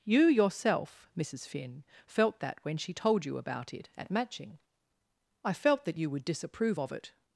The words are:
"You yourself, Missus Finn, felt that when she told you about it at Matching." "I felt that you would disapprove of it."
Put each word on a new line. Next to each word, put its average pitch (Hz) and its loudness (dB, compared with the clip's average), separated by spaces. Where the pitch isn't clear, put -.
"You 254 6
yourself, 208 2
Missus 147 -6
Finn, 135 -10
felt 220 2
that - -6
when 156 -4
she 175 -8
told 214 2
you 135 -6
about 123 -8
it - -12
at - -10
Matching." 214 -6
"I 202 0
felt 285 2
that 165 -4
you 160 -2
would 139 -4
disapprove 170 -2
of 135 -4
it." - -12